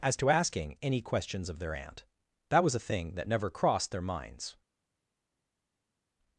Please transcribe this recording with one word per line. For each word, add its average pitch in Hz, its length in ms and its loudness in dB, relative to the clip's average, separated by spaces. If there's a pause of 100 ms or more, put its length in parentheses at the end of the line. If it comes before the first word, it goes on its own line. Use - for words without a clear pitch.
As 135 140 2
to 135 140 4
asking 92 500 2
any 135 180 2
questions 98 480 -2
of 80 120 -6
their 82 160 -4
aunt, - 300 -12 (440)
that 165 140 6
was 156 100 2
a 120 60 0
thing 85 340 -2
that 90 160 -6
never 104 220 0
crossed 123 420 0
their 90 100 -4
minds. 80 540 -8 (1800)